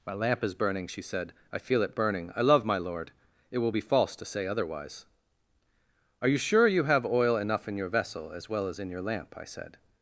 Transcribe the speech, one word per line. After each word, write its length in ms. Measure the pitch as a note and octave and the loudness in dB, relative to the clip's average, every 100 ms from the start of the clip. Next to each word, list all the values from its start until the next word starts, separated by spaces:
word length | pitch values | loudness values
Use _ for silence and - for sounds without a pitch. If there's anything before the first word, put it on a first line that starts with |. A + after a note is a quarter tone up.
"My 80 | - | -8
lamp 300 | G2 A2+ A#2+ | -2 0 0
is 120 | G#2 | -2
burning," 320 | F2+ G#2 F#2+ F2 | 0 0 0 -6
she 140 | - | -10
said; 320 | - F#2+ E2+ - _ | -6 -6 -6 -12 _
"I 80 | - | -10
feel 240 | - B2+ | 0 2
it 100 | G2+ | 2
burning. 360 | - G#2+ F#2+ E2+ | 0 0 0 -4
I 60 | A2 | 0
love 240 | B2 D3 | 6 6
my 140 | G#2+ F#2+ | 4 -2
Lord. 340 | F2 E2+ D#2+ _ _ _ _ | -2 -6 -8 _ _ _ _
It 80 | B2 | -2
will 140 | A#2 | 0
be 100 | G#2+ | -2
false 340 | - C3+ F#2+ - | 2 2 2 -2
to 100 | - | -8
say 200 | G#2 F#2+ | -6 -4
otherwise." 600 | A2 E2+ D#2 D2 - - _ _ _ _ _ _ _ _ _ _ _ | -4 -4 -6 -10 -14 -18 _ _ _ _ _ _ _ _ _ _ _
"Are 60 | B2+ | 0
you 100 | C#3 | 2
sure 300 | - G#3+ A#3 | 4 4 6
you 160 | F#3 | 4
have 200 | D3 C#3+ A#2 | 4 2 4
oil 300 | B2 A#2+ A2+ | 2 4 2
enough 320 | G#2 G#2+ - | 2 -2 -2
in 80 | G2+ | -4
your 120 | F#2 | 0
vessel 440 | A2+ F#2+ E2 D#2 | 0 0 -8 -10
as 160 | F2 - | -10 -4
well 200 | G#2+ F#2+ | -4 -2
as 100 | E2+ | -4
in 120 | F#2 | -8
your 120 | F2+ | -6
lamp?" 340 | F#2+ G#2+ - - | -4 -6 -8 -14
I 80 | |
said. 340 | - - G1+ - _ _ | -12 -12 -12 -16 _ _